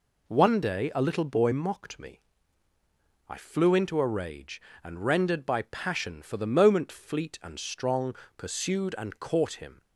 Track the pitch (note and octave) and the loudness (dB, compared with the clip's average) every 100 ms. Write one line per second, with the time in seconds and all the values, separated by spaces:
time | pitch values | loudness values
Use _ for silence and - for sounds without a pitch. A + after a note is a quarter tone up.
0 | _ _ _ A#2 G3 A3 A#2+ F#2+ C#3+ - | _ _ _ 4 6 6 0 -2 -2 0
1 | C#3+ E3+ D3+ A2+ A#2 C3 E3+ G3+ - - | 0 0 -2 2 2 2 -4 -8 -12 -16
2 | - - _ _ _ _ _ _ _ _ | -18 -18 _ _ _ _ _ _ _ _
3 | _ _ - C2+ - - F3 F#3 G3 D#3 | _ _ -16 -16 -6 2 4 4 2 0
4 | C3 G#2 F2 D2 C#2 - - - E2+ E2+ | 0 0 -4 -10 -14 -16 -18 -16 -12 -4
5 | G#2+ E3 F3+ E3 C3+ - - - F#3 F3 | 0 2 2 0 0 -2 -2 -6 -6 -4
6 | - D#2 - G#2 G#2+ C#3 G#3 G3 C#3+ - | -6 -10 -10 -6 0 6 6 6 -2 -12
7 | - D3+ D#3+ - E2 D2 - - B2+ C3 | -6 -6 -6 -10 -14 -12 -10 -4 -2 0
8 | C3 B2 - - - - - F#3+ F#3+ - | -4 -8 -18 -14 -10 -6 -4 -2 -4 -6
9 | G#2+ - - E3 D3 - D2 B1+ _ | -10 -10 -2 0 0 -4 -16 -18 _